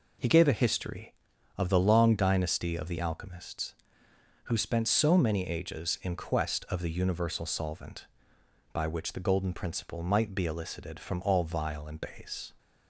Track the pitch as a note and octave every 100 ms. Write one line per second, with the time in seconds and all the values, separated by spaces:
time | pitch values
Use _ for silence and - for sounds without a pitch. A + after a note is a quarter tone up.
0 | _ _ A#2+ E3 D3 A#2+ A#2 - - -
1 | - _ _ _ _ - F#2 F#2 G2 A2
2 | A#2 G#2+ F#2+ F#2+ F2+ - F2 E2 E2 E2+
3 | E2+ D#2+ F#2 F2 - - - _ _ _
4 | _ _ _ _ - A#2 - A#2 A2+ -
5 | D3+ F3+ A#2 G2+ F2 E2+ E2 D#2 E2+ -
6 | F#2 F2 - B2 E2 - - F2+ E2+ E2
7 | F#2 F2 E2+ - E2 - D#2 D#2 - -
8 | - _ _ _ _ _ _ E2 D#2+ D#2+
9 | - F#2+ F2+ F#2+ F#2 F2 F2+ - - E2
10 | F2 G#2 G#2 F#2+ E2+ D#2+ E2 - E2 D#2
11 | - F2+ G2+ F#2 E2 E2 D#2 D2+ D2+ D2+
12 | - - - - - _ _ _